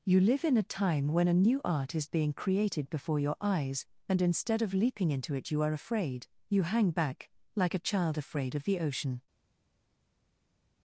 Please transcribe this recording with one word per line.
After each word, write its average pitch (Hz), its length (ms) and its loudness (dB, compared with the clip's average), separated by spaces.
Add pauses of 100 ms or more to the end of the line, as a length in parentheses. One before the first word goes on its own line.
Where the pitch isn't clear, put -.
You 185 160 4
live 220 240 2
in 277 140 2
a 214 60 2
time 156 500 0
when 175 140 4
a 175 60 4
new 208 300 4
art 143 300 -2
is 156 160 -4
being 151 240 0
created 190 560 -2
before 151 300 -2
your 143 200 0
eyes, 147 460 -2 (240)
and 190 100 2
instead 185 440 0
of 190 100 -2
leaping 190 380 0
into 139 240 -2
it 131 160 -6
you 151 100 0
are 151 120 0
afraid, 151 520 -4 (240)
you 196 140 2
hang 190 280 2
back, 156 380 -4 (240)
like 185 220 0
a 175 40 -2
child 170 380 0
afraid 139 380 -4
of 143 80 -2
the 196 160 0
ocean. 135 420 -2 (1800)